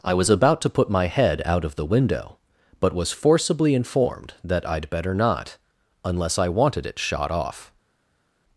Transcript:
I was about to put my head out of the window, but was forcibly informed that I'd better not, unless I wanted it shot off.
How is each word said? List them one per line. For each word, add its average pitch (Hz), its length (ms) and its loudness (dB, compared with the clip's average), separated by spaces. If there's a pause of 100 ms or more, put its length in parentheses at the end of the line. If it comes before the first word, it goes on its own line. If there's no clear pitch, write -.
I 92 120 0
was 92 160 4
about 131 300 4
to - 80 -2
put - 200 0
my 92 160 2
head 87 400 0
out 87 180 0
of 78 120 -6
the 78 100 -4
window, 85 520 -2 (420)
but 95 140 2
was 85 180 -4
forcibly 156 640 2
informed - 580 -2 (100)
that 87 240 -2
I'd 78 220 -4
better 85 240 -4
not, 107 440 -2 (460)
unless 90 360 -2
I 90 100 2
wanted 101 380 0
it 53 100 -12
shot 71 320 -6
off. - 420 -6 (840)